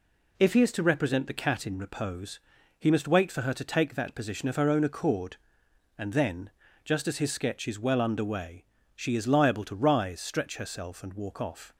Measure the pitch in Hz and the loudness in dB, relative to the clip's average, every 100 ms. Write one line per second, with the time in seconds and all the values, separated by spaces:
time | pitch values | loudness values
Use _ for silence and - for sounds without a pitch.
0 | _ _ _ _ 190 240 240 - 170 147 | _ _ _ _ 6 6 4 4 2 2
1 | 143 131 135 - 156 123 110 95 98 - | 2 0 -2 -2 -2 -2 -4 -6 -8 -6
2 | 104 87 98 - _ _ _ _ 156 160 | -6 -6 -10 -14 _ _ _ _ 2 4
3 | 147 180 185 - 127 127 139 165 160 - | 4 4 4 -2 -4 -4 -2 0 0 -2
4 | 98 - 107 98 135 127 147 151 151 - | -6 -6 -8 -4 -4 0 2 2 0 0
5 | 165 101 90 - _ _ _ _ _ - | 0 0 -4 -12 _ _ _ _ _ -10
6 | 104 123 123 87 95 _ _ _ - 151 | -2 0 0 -2 -12 _ _ _ -4 -2
7 | 165 147 143 - 123 - - 101 120 131 | -2 -2 -4 -2 -4 -4 -6 -4 0 2
8 | 117 110 107 101 85 87 _ _ _ - | 2 0 -2 -4 -8 -14 _ _ _ -8
9 | - 117 110 143 139 107 101 98 147 139 | -2 -2 4 6 6 4 -6 2 4 4
10 | 95 87 - 160 - - 104 - 90 - | 0 -6 -6 -6 -6 -8 -8 -8 -10 -10
11 | 98 98 98 - 104 82 - | -12 -8 -10 -6 -8 -8 -20